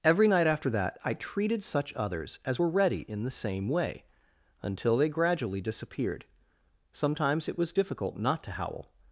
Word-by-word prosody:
Every 165 +7 +7
night 180 -5 +6
after 155 -3 +2
that 100 -5 -1
I - - 0
treated 210 +1 -2
such 145 -6 -1
others 90 -7 -4
as 130 -1 -2
were 175 -1 +3
ready 190 +2 +3
in 105 +1 -6
the 130 - -2
same 100 -5 -3
way - - -1 0.6
until 105 +4 +1
they 150 +4 +4
gradually 165 - +1
disappeared. 110 +3 -3 0.7
Sometimes 150 +1 +1
it - - -4
was 170 -1 0
difficult 195 +1 -1
not - - 0
to - - -9
howl. - - -7
150 Hz, 170 wpm, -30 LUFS, 110-175 Hz, 0.7 s, Every